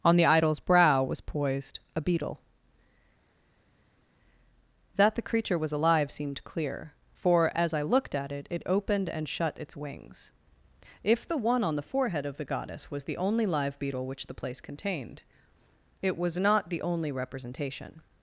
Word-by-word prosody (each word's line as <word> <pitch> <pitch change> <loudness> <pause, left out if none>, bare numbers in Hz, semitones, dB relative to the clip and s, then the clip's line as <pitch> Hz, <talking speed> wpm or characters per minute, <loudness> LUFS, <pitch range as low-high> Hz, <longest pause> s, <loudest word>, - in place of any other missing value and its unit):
On 170 0 +7
the 170 - +7
idol's 160 -1 +6
brow 170 -7 +7
was 130 - -1
poised 140 -2 -3 0.2
a 160 - 0
beetle. 170 -1 -1 2.6
That 210 +2 +6
the 235 - -2
creature 225 -7 0
was 155 -1 -2
alive 150 -1 +3
seemed 140 -2 -5
clear, 155 -1 -5 0.3
for, 170 -3 +5
as 170 -1 +1
I 150 - 0
looked 255 - +1
at 140 0 -3
it, 140 0 -7
it 170 -1 -4
opened 195 -1 +1
and 155 -1 -4
shut 160 0 -2
its - - -10
wings. 145 -1 -10 0.7
'If 225 +3 +2
the 335 - -1
one 245 -1 +2
on 160 -6 0
the 145 - -2
forehead 205 - -1
of 145 -1 -6
the 150 - -5
goddess - - -5
was 145 -1 -6
the - - -5
only 215 +5 +1
live 140 -5 -1
beetle 135 -2 -4
which 135 +1 -7
the - - -9
place 125 +1 -7
contained, 150 - -6 0.8
it 190 -1 +1
was 175 0 -1
not 205 -1 +3
the 170 - -2
only 165 -4 -2
representation. 130 +3 -7
160 Hz, 170 wpm, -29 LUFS, 145-180 Hz, 2.6 s, On